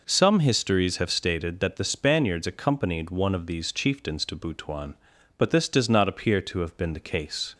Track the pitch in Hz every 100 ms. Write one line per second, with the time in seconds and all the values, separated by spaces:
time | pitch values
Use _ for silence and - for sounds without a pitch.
0 | - - 190 208 147 113 - 95 90 -
1 | 87 - 90 82 85 87 95 - 120 -
2 | 139 156 120 85 90 - - 143 95 82
3 | 82 90 98 95 85 85 80 - 139 139
4 | - 78 - 80 87 78 - 73 73 -
5 | _ _ _ - - 165 - 139 117 110
6 | 95 - 113 98 - 92 85 - 85 73
7 | - 85 76 - -